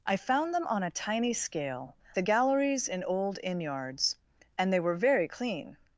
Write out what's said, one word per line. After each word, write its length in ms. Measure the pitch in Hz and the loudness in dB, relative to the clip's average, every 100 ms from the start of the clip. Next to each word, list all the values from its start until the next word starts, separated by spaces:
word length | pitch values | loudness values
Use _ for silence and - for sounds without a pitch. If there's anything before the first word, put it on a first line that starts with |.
I 140 | - 196 | 2 0
found 340 | - 269 330 | 2 2 2
them 140 | 349 | 0
on 160 | 339 208 | 0 0
a 80 | 180 | -2
tiny 420 | - - 226 240 | -4 -2 0 0
scale, 600 | 226 - 165 143 127 131 - - | 0 -4 -4 -4 -4 -8 -16 -6
the 100 | - | -2
galleries 680 | 185 220 262 277 277 269 - | 2 4 4 4 2 0 -2
in 160 | 185 | -4
old 360 | 180 185 196 190 | -2 0 -2 -4
inn 180 | - 180 | -4 -4
yards; 580 | 156 135 131 131 - - _ _ - - | -4 -4 -6 -4 -4 -4 _ _ -12 -2
and 160 | 185 | 2
they 80 | 185 | 2
were 160 | 170 175 | 2 2
very 320 | 247 262 165 | 4 4 2
clean. 500 | - 247 165 - 147 _ | -2 -4 -4 -8 -18 _